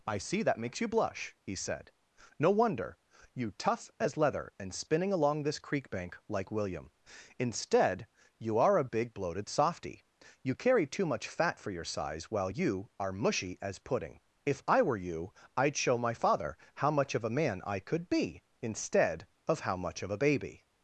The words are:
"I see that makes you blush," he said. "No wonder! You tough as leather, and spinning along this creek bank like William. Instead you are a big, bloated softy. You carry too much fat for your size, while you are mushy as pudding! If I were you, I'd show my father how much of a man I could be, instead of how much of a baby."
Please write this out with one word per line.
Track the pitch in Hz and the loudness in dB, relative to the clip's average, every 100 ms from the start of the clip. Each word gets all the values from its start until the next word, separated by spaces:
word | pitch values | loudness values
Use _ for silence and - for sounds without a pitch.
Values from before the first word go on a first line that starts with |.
| - | -4
"I | 104 | -4
see | - 190 | -2 0
that | 165 110 | 2 0
makes | 120 - | -4 -4
you | 226 | 0
blush," | 220 151 - - _ | 2 0 -4 -12 _
he | - | -8
said. | 95 - 73 - _ _ _ - _ | -6 -4 -6 -8 _ _ _ -20 _
"No | 151 | 2
wonder! | 202 233 139 69 - _ - - | 4 2 0 -6 -10 _ -20 -16
You | 131 113 - | -8 -8 -2
tough | 196 226 - _ | -2 0 -6 _
as | 226 - | -2 2
leather, | 147 98 65 - | 2 0 -8 -10
and | 95 | -10
spinning | - - 156 190 | -10 0 0 2
along | 185 147 151 | 2 2 2
this | 147 147 | -2 -4
creek | - 143 - | -4 -4 -4
bank | 98 90 - - | -6 -6 -10 -6
like | 101 95 | -4 -2
William. | 107 101 82 69 _ - - - - | -2 -2 -4 -10 _ -20 -20 -20 -4
Instead | 123 - - 247 135 92 113 _ _ _ | -2 -2 2 4 4 2 -8 _ _ _
you | 110 110 | 0 4
are | 165 196 | 6 4
a | 131 | 2
big, | 110 120 | 0 -2
bloated | 104 90 85 107 | -2 -4 -4 -2
softy. | - 151 170 - - _ _ - _ | 2 2 0 -12 -14 _ _ -20 _
You | 131 | -6
carry | 127 - 254 147 | 0 4 4 2
too | - | 0
much | 175 117 - | 0 0 -4
fat | - 165 - | 0 0 0
for | - | -8
your | 87 | -6
size, | 80 - 71 80 - | -6 -4 -4 -6 -4
while | 104 95 | -2 -2
you | 104 180 95 107 - | 0 0 0 -6 -6
are | 98 | -6
mushy | 95 165 - 92 - | 0 0 0 -4 -6
as | 98 95 | -8 -10
pudding! | - 120 76 - _ _ - | -4 -4 -4 -14 _ _ -4
If | 135 - | -2 2
I | 226 | 4
were | 196 107 | 4 0
you, | 90 80 82 - - - | -2 -4 -6 -12 -6 0
I'd | 143 139 | 0 2
show | 151 120 | 2 2
my | 120 | 0
father | 117 202 - 78 - - - | 2 2 2 -2 -8 -20 -2
how | 143 | 2
much | 147 135 | 2 2
of | 127 110 | 0 0
a | 127 | 0
man | 151 95 - | 0 0 -4
I | 101 | -6
could | - 160 175 | -2 -4 0
be, | 320 147 - _ _ | 0 0 -6 _ _
instead | 117 107 - 202 117 82 92 _ - | -6 -6 0 4 4 0 -10 _ -2
of | 160 | 0
how | 113 92 | 0 -2
much | 87 - | -4 -4
of | 95 | -6
a | 104 | 2
baby." | 143 131 87 - _ _ | 4 2 -2 -12 _ _